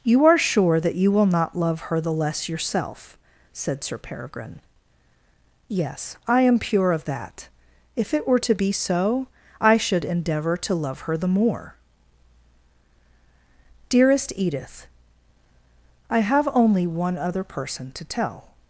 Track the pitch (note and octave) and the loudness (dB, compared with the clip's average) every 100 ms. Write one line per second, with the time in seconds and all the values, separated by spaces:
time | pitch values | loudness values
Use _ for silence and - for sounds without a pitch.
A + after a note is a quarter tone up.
0 | A#3+ B3 D#4 E4 - A3 F3+ E3 D#3+ F3 | 4 6 6 6 2 2 4 2 0 2
1 | G3 G3+ G3+ F3 E3 F3 E3+ D#3+ - E3 | 2 4 2 2 0 -2 -2 -2 -4 -2
2 | E3 D#3+ D3+ - - D#3+ - F#3 C3+ - | -2 -2 -2 -4 -8 -8 -4 -4 -6 -12
3 | - - _ _ _ - - C#3 - A2+ | -20 -20 _ _ _ -10 -6 -6 -8 -10
4 | - D3 C3 B2+ A2 F2 _ _ _ _ | -10 -12 -12 -12 -14 -16 _ _ _ _
5 | _ _ _ _ _ _ _ F#3+ C#3+ C#3+ | _ _ _ _ _ _ _ -4 -4 -6
6 | - - - B3 B3+ A#3+ - G3+ F#3 D#3+ | -14 -12 0 4 4 2 2 0 2 0
7 | D#3 C3 G2 - - _ _ _ _ - | -4 -8 -10 -16 -20 _ _ _ _ -6
8 | G#3+ D4+ - B3 - G3 G3 G3+ - F3+ | -2 -2 2 0 2 0 0 -2 -2 0
9 | G3 B3+ C4 _ _ - A3 A3+ - F3+ | 0 -2 -6 _ _ 0 4 4 2 -2
10 | - F3 E3 D3+ D#3+ F3 - F3 F3 - | 0 -4 -2 -2 -2 -4 -2 -2 -4 -6
11 | - D#3+ F3+ F#3+ A3+ A2+ E2+ - _ _ | -6 -2 0 2 2 0 -10 -20 _ _
12 | _ _ _ _ _ _ _ _ _ _ | _ _ _ _ _ _ _ _ _ _
13 | _ _ _ _ _ _ _ - _ B3 | _ _ _ _ _ _ _ -20 _ 4
14 | C4 C4+ - - F#3 C#3+ A#2 - - _ | 6 4 -2 -4 -2 -4 -10 -20 -20 _
15 | _ _ _ _ _ _ _ _ _ _ | _ _ _ _ _ _ _ _ _ _
16 | _ A#3 G#3 C#4 D4 B3 A3+ F#3+ F3 E3 | _ 0 2 2 2 4 4 4 0 -2
17 | F3+ F3 F3 F#3 F#3+ - C3 - C3 - | -2 -2 -4 -4 -6 -8 -8 -10 -12 -14
18 | D#3 - E3+ F2 - _ | -8 -4 -4 -6 -20 _